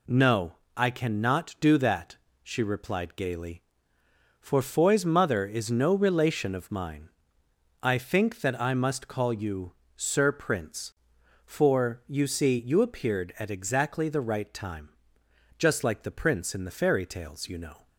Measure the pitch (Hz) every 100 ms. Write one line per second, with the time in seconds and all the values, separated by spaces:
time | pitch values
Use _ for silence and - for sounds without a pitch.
0 | - 127 135 107 85 _ _ - 123 123
1 | 127 104 117 147 160 - 151 151 123 92
2 | - - _ _ - - 104 101 - 92
3 | 87 - 92 87 85 85 _ _ _ _
4 | _ _ _ _ - 139 127 - 175 214
5 | 180 165 180 110 98 113 107 117 147 196
6 | 196 170 156 - 101 95 - 101 85 76
7 | 78 _ _ _ _ _ _ _ 127 127
8 | - 180 220 - 139 127 120 131 127 131
9 | - - 123 113 107 95 90 _ _ _
10 | - - 139 143 - 101 78 - - _
11 | _ _ _ _ _ - 147 131 120 117
12 | - 139 139 - 139 123 120 170 240 -
13 | 120 98 87 - 104 98 92 131 123 -
14 | 160 147 113 107 104 - 98 80 76 _
15 | _ _ _ _ _ _ 160 147 123 107
16 | 107 - 165 107 - 98 92 - 185 120
17 | 90 92 78 78 - 87 82 - _